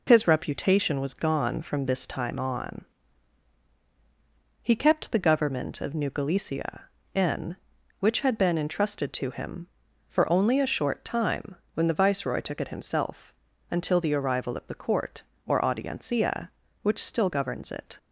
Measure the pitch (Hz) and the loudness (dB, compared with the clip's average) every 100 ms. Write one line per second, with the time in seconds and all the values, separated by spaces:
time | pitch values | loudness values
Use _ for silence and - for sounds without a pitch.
0 | - 233 - 156 - 143 - 196 - 143 | 8 6 8 2 2 -2 4 4 2 -2
1 | 135 - 160 156 120 117 - 143 135 131 | -4 -2 0 2 0 -2 -4 -2 0 -2
2 | - - 120 131 131 123 50 50 - _ | -4 -4 -4 -4 -4 -4 -6 -12 -16 _
3 | _ _ _ _ _ _ _ _ _ _ | _ _ _ _ _ _ _ _ _ _
4 | _ _ _ _ _ _ - 233 302 311 | _ _ _ _ _ _ 0 4 4 2
5 | - - 170 156 147 131 - - - 151 | 0 2 4 4 2 -2 -4 -4 -4 -2
6 | 143 143 139 190 - 139 - - - _ | -2 -2 0 0 -2 -6 -6 -12 -20 _
7 | _ 190 180 - 90 185 _ _ _ _ | _ 0 0 0 -6 -10 _ _ _ _
8 | 202 - 269 226 185 165 147 - 202 - | 0 2 0 2 2 2 -2 -2 -4 -2
9 | 139 - 127 - - - 170 _ _ _ | -4 -4 -6 -6 -8 -8 -14 _ _ _
10 | _ - - 180 208 269 262 - 143 - | _ 0 4 4 4 2 0 0 -2 -2
11 | - 233 190 85 - - _ - 165 160 | -4 -2 0 -2 -6 -18 _ 0 0 4
12 | 196 196 - 123 - - 143 - - 156 | 2 2 -2 -4 -4 -6 -6 -6 -2 -2
13 | - - - _ _ _ _ 175 - 180 | -2 -6 -20 _ _ _ _ -2 2 2
14 | 156 147 135 127 123 78 - - - 202 | 2 0 0 -2 -2 -6 -8 -8 -2 -2
15 | - - _ _ - 135 131 117 - - | -2 -12 _ _ -2 0 2 -2 -6 -8
16 | - 240 175 - 175 _ _ _ 208 214 | -4 0 0 -2 -8 _ _ _ -2 -2
17 | - - 190 147 139 - - - - - | -2 0 0 0 -4 -6 -8 -10 -10 -18
18 | _ | _